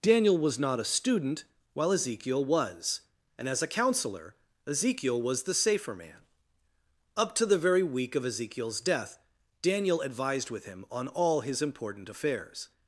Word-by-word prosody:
Daniel 215 -2 +7
was 155 -6 +1
not 135 -3 0
a 115 - -3
student, 185 - +1 0.3
while 160 +4 +1
Ezekiel 130 - 0
was; 125 - 0 0.4
and 130 - -6
as 130 +3 0
a 160 - -2
counselor 250 +2 0 0.3
Ezekiel 145 - +1
was 125 +1 0
the 185 - -2
safer 205 +3 +3
man. 85 -6 -16 1.0
Up 220 +1 +1
to 230 - +4
the 205 -3 +5
very 180 +2 +5
week 125 -7 -2
of 145 -3 0
Ezekiel's 115 -2 -4
death - - -1 0.4
Daniel 185 -2 +2
advised 135 -1 -3
with 110 - -9
him 95 -1 -14
on 125 +2 -6
all 165 -2 +2
his 135 -3 -3
important 110 -9 -5
affairs. - - -4
140 Hz, 160 wpm, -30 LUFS, 125-185 Hz, 1.0 s, Daniel